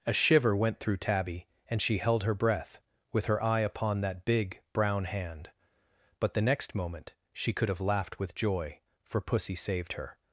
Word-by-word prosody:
A - - +1
shiver 135 - +6
went 110 +2 +1
through 105 -3 -1
Tabby, 90 -3 -2 0.2
and 115 -2 0
she 105 0 +3
held 115 +1 +2
her 110 +2 +2
breath, 110 0 -1 0.3
with 110 -2 0
her 105 -1 +2
eye 115 0 +2
upon 105 -1 -1
that 95 -2 -4
big, 110 -6 0
brown 100 -2 +1
hand; 85 -5 -7 0.7
but - - 0
the 105 - +2
next 130 +2 +2
moment 85 -5 -6 0.2
she - - -1
could 115 - 0
have 95 -1 -2
laughed 95 -2 -1
with 95 -3 -5
joy, 90 -9 -2 0.2
for - - -3
pussy 95 - 0
saved 90 -1 +1
her. - - -9
100 Hz, 185 wpm, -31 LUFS, 95-110 Hz, 0.7 s, shiver